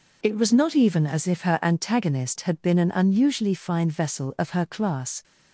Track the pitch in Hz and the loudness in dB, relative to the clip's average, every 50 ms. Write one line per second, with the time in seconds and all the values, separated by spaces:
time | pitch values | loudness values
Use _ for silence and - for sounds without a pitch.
0 | _ _ _ _ - 214 208 214 233 214 233 247 302 320 - 302 247 208 170 165 | _ _ _ _ -2 -2 0 0 2 4 4 4 4 4 4 4 4 4 4 2
1 | 151 143 143 156 - 185 180 - - 180 165 - - 170 170 165 - - 220 247 | 0 0 -2 -4 -2 -2 -4 0 0 0 0 2 2 0 0 0 -2 -2 -2 -2
2 | 208 165 139 131 127 120 - - - 180 170 - - 180 175 175 170 175 - 190 | 0 0 -2 -2 -4 -6 -8 -6 -4 -4 -4 -2 0 2 2 2 2 2 2 2
3 | 185 196 196 214 262 285 254 - 220 202 185 - - - 175 165 170 165 151 - | 2 2 4 4 2 2 0 0 -2 -2 -2 -4 -4 -4 -2 0 0 -2 -2 -2
4 | 165 147 - - 135 135 - - 175 - - 180 170 - - - 214 196 151 131 | -4 -4 -4 -6 -8 -8 -4 -6 -6 -4 -2 -4 -4 -4 -4 -4 -2 -2 -2 -4
5 | 127 - - - _ _ _ _ _ _ | -6 -10 -12 -14 _ _ _ _ _ _